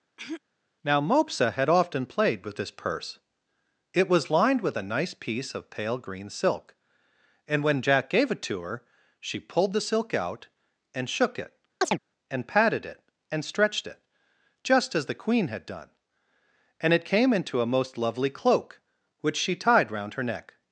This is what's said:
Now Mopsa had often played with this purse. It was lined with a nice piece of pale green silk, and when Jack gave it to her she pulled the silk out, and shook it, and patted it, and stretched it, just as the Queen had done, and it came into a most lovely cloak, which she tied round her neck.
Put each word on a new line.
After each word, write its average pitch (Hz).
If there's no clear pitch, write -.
Now 143
Mopsa 151
had 135
often 165
played 135
with 104
this 101
purse. -
It 175
was 170
lined 220
with 165
a 104
nice 120
piece 120
of -
pale 113
green 98
silk, -
and 151
when 143
Jack 139
gave 240
it 190
to 95
her 95
she -
pulled 185
the 208
silk 220
out, 95
and 127
shook -
it, -
and 127
patted 202
it, -
and 156
stretched -
it, -
just 254
as 139
the 123
Queen 220
had 104
done, 78
and 165
it 165
came 240
into 160
a 113
most 131
lovely 117
cloak, -
which 151
she -
tied 180
round 104
her 131
neck. 107